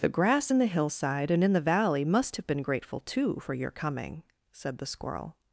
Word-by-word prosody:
"The -, -, +3 dB
grass 270 Hz, -, +3 dB
in 260 Hz, -1 st, +4 dB
the 250 Hz, -, +5 dB
hillside 150 Hz, -5 st, -1 dB
and 170 Hz, +1 st, +4 dB
in 195 Hz, 0 st, +5 dB
the 180 Hz, -, +4 dB
valley 160 Hz, -3 st, +2 dB
must 225 Hz, -, +2 dB
have -, -, -10 dB
been 145 Hz, -2 st, -1 dB
grateful, 135 Hz, -2 st, -4 dB
too, 265 Hz, -1 st, -2 dB
for 135 Hz, -, -7 dB
your 130 Hz, 0 st, -4 dB
coming," 155 Hz, +2 st, -6 dB, 0.3 s
said -, -, -8 dB
the -, -, -9 dB
squirrel. -, -, -8 dB
165 Hz, 215 wpm, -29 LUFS, 145-220 Hz, 0.3 s, the